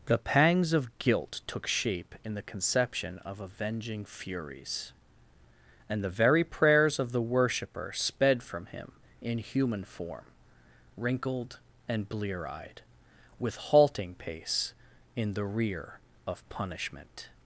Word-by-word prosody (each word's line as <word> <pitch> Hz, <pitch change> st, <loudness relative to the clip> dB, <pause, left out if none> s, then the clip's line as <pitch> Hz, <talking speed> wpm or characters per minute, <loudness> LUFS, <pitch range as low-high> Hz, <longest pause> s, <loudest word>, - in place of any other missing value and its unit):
The -, -, +5 dB
pangs 165 Hz, +4 st, +5 dB
of 130 Hz, -8 st, +1 dB
guilt -, -, +1 dB
took -, -, -7 dB
shape 85 Hz, -1 st, 0 dB
in 110 Hz, -, -5 dB
the 105 Hz, -, -5 dB
conception 100 Hz, -2 st, 0 dB
of 95 Hz, +1 st, -10 dB
avenging 105 Hz, +2 st, -6 dB
Furies; 80 Hz, -8 st, -7 dB, 0.9 s
and 105 Hz, -1 st, -3 dB
the 95 Hz, -, -1 dB
very 120 Hz, -, +6 dB
prayers 155 Hz, -2 st, +6 dB
of 130 Hz, -3 st, -2 dB
the 120 Hz, -1 st, +1 dB
worshipper 125 Hz, +1 st, 0 dB
sped 135 Hz, -3 st, +3 dB
from 85 Hz, -8 st, -9 dB
him -, -, -13 dB, 0.3 s
in 115 Hz, 0 st, -3 dB
human 115 Hz, -2 st, -1 dB
form, -, -, -11 dB, 0.7 s
wrinkled 125 Hz, +1 st, -3 dB, 0.3 s
and 110 Hz, -4 st, -3 dB
blear 100 Hz, -6 st, -5 dB
eyed, -, -, -12 dB, 0.6 s
with -, -, -3 dB
halting 140 Hz, -12 st, +5 dB
pace, 80 Hz, -1 st, -2 dB, 0.4 s
in 105 Hz, -5 st, -2 dB
the 105 Hz, -, -2 dB
rear 100 Hz, -3 st, -3 dB, 0.3 s
of -, -, -8 dB
punishment. -, -, -8 dB
115 Hz, 125 wpm, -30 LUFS, 100-130 Hz, 0.9 s, very